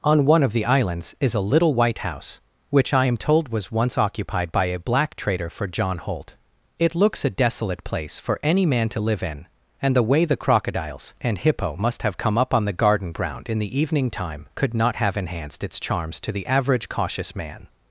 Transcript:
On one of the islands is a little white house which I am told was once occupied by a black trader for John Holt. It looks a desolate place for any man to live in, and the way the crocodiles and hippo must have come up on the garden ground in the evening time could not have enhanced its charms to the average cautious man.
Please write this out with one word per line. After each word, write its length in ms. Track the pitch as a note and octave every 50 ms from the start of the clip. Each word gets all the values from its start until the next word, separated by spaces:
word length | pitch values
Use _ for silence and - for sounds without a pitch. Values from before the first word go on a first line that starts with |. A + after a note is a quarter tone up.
| -
On 220 | D3 D#3 D3+ C#3
one 160 | C#3 D#3 E3
of 120 | D3+ A#2 G#2
the 120 | A#2 G2+
islands 480 | G#2+ C3 C#3 A2+ F#2 E2+ F2 - - - _
is 160 | C#3+ B2 -
a 140 | G#2+ F#2+ G2+
little 260 | B2 D#3+ F3 D#3+ C3
white 240 | A2+ A#2+ A#2+ A2+ -
house 400 | - F2+ D2+ C#2 - - - - _ _ _ _ _ _
which 220 | - C#3 B2+ - -
I 120 | C3 C3
am 120 | C3 B2
told 320 | A2+ - - D3+ D#3+ D#3+ B2
was 220 | A2+ A2 G2 -
once 260 | A2 A2 A#2 B2 -
occupied 540 | C#3 A2 G2 - - G2 - G#2+ F#2 F2 E2
by 140 | - G2 F#2+
a 140 | F2+ F2+ F2
black 360 | - - A#2 C3+ D3+ - -
trader 340 | - - A2 F#2+ F2+ E2+ E2
for 180 | - - G#2+
John 300 | F#2+ F2+ - G2+ F#2 F#2
Holt. 380 | E2+ - - F2+ D2 - - - _ _ _ _ _ _ _ _ _
It 160 | E3 E3 -
looks 300 | E3+ G3 G#3+ - - -
a 40 | C3+
desolate 540 | G2 - B2+ A#2 - - A#2 F#2+ F2+ - _
place 340 | - - F#2 D#2 D2 -
for 220 | - - - A2 -
any 240 | - D3 F3 G3 F#3+
man 220 | E3 C3 A#2+ A2+ A2
to 120 | - A2+
live 200 | G#2+ A2 A2 F#2
in, 240 | F#2 E2 D2+ D2 D2+ _ _ _ _ _ _ _
and 120 | - C#3 B2+
the 80 | B2+
way 220 | A2+ A2 C3+ D#3 E3+
the 140 | D#3 C#3+
crocodiles 760 | - - - B2 G#2+ - - F2 F#2 D#2+ D2+ C#2 C2+ - - - _
and 180 | - A#2+ G#2+
hippo 380 | F#2 - D#3 C#3+ - - D#2+ D2
must 260 | F2 G2+ A#2+ - - -
have 140 | A2 F2+
come 200 | - - A#2 G#2
up 160 | A2+ C3 - C3+
on 100 | A#2 G#2+
the 160 | G#2 F#2 -
garden 320 | A2+ G#2 G#2+ G2+ G2 F2
ground 380 | E2 - F#2+ D#2 C#2+ B2 - -
in 100 | A2+ G#2+
the 220 | G#2+ F#2+ A2 C#3
evening 280 | D#3 C#3+ D#3+ C#3+ C3 A#2+
time 380 | - - F#2+ E2 D#2 D2+ - _ _
could 180 | - C#3+ B2 A2+
not 220 | A2+ A2+ A#2+ A2+
have 220 | - A#2 G2+ F#2
enhanced 480 | G#2 F#2 E2 F2 E2 D2+ D2 - - -
its 160 | F#2 - -
charms 400 | - - A2 F2 E2 D#2+ D#2 -
to 100 | - -
the 160 | F#2+ G2+ F#2
average 400 | - C3 C#3 B2+ C3+ C3 A#2 -
cautious 480 | - - - F#2+ F2 - - F2 - -
man. 320 | G2 E2 D2+ D#2 - - - _ _ _ _